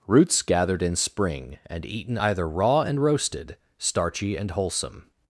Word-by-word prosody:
Roots - - +6
gathered 90 0 +1
in 85 -1 -1
spring 85 -6 -2
and 85 -1 -10
eaten 115 +2 -6
either 105 -5 0
raw 95 - +3
and 145 -2 -2
roasted. 145 0 0 0.2
Starchy 100 0 -1
and 100 0 -6
wholesome. 95 -4 -4
95 Hz, 145 wpm, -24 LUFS, 85-110 Hz, 0.2 s, Roots